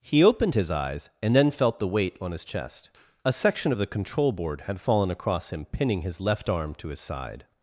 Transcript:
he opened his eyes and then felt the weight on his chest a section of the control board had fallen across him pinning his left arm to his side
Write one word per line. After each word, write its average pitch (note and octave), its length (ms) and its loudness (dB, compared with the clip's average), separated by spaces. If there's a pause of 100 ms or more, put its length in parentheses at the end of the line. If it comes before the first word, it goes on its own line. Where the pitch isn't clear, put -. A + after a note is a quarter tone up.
he D3 220 4
opened D#3+ 320 4
his F2+ 160 0
eyes C#2+ 380 -4 (120)
and A2 140 2
then C#3+ 160 6
felt B2 280 0
the G#2 80 0
weight F#2 320 0
on F2+ 120 -6
his E2+ 120 -8
chest - 460 -10 (340)
a C3 80 2
section F#3+ 400 0
of B2+ 80 2
the G2+ 80 2
control C3+ 460 -2
board E2 300 -4
had F#2+ 180 -6
fallen G2+ 320 2
across F2+ 400 -4
him D2+ 140 -6
pinning A2 360 -2
his F2 200 -6
left G2+ 280 -2
arm D#2+ 260 -2
to - 120 -12
his D2 140 -10
side B1+ 440 -10 (180)